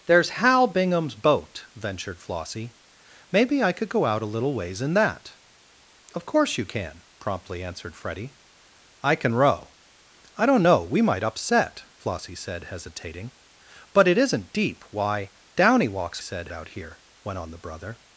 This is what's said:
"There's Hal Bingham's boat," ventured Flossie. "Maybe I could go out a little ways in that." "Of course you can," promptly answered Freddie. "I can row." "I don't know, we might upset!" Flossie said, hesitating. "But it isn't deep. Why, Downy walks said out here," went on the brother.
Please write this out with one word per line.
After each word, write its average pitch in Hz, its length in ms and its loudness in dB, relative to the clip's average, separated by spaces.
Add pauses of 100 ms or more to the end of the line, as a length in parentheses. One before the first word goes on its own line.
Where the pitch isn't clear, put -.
"There's 170 340 4
Hal 254 240 6
Bingham's 175 480 0
boat," 107 640 0
ventured 98 440 -8
Flossie. 101 540 -8 (580)
"Maybe 254 320 2
I 185 80 2
could - 180 -6
go 202 160 2
out 110 180 0
a - 20 -4
little 117 300 -2
ways 95 260 -6
in 151 140 -2
that." 190 420 0 (800)
"Of 175 100 -8
course - 320 0
you 117 80 -4
can," 82 380 -8 (160)
promptly 92 440 -6
answered 90 320 -10
Freddie. 98 400 -10 (680)
"I 147 120 4
can 123 200 0
row." 123 380 2 (600)
"I 214 120 2
don't 262 160 6
know, 147 240 6
we 143 160 0
might 110 220 2
upset!" - 600 -2 (140)
Flossie 90 400 -6
said, 87 280 -10
hesitating. 90 680 -12 (600)
"But 196 160 6
it 180 100 4
isn't 151 360 0
deep. 165 360 -2
Why, 104 420 -2 (240)
Downy 202 340 4
walks 92 320 -6
said 87 300 -10
out 80 180 -12
here," 80 300 -14 (240)
went 95 160 -6
on 80 100 -10
the 82 80 -16
brother. 87 400 -12 (200)